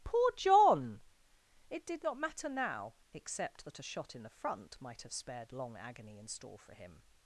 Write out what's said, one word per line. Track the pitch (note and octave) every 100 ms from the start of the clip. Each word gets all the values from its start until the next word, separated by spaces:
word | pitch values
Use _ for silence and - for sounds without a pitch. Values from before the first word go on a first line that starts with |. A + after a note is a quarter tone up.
Poor | - A#4 B4
John! | - F#4+ G4 G4+ D3+ B2 G#2 - _ _ _ _ _ -
it | E4
did | - E4
not | E4 B3+
matter | D#4 - D#4
now, | C4 B3 A2+ G#2 _ _
except | - - - F3+ -
that | - -
a |
shot | C#3 - -
in | B2
the | A2
front | - - - F#2 -
might | C3 A#2
have | -
spared | - - B2 A2+
long | B2+ B2 A2
agony | A#2 A#2+ G#2+ G#2
in | A2
store | - G#2+ G2+
for | -
him. | G#2 F2+ D#2 _ _